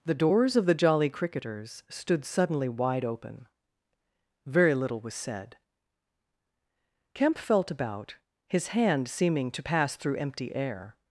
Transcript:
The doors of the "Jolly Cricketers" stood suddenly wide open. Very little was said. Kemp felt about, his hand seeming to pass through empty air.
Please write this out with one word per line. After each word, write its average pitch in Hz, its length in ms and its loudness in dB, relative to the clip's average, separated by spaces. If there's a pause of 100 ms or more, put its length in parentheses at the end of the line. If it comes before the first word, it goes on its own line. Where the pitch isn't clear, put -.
The 165 120 0
doors 196 400 4
of 226 100 4
the 175 80 6
"Jolly 156 360 4
Cricketers" 113 760 -8
stood - 380 -4
suddenly 165 420 0
wide 123 380 -2
open. 117 420 -8 (960)
Very 156 280 4
little 127 260 -2
was 110 140 -10
said. 104 440 -10 (1600)
Kemp 302 220 2
felt 196 340 2
about, 110 440 -6 (320)
his - 220 -2
hand 175 400 2
seeming 151 420 0
to 139 120 -10
pass 151 360 0
through 139 200 -4
empty 135 380 -6
air. 110 420 -6 (140)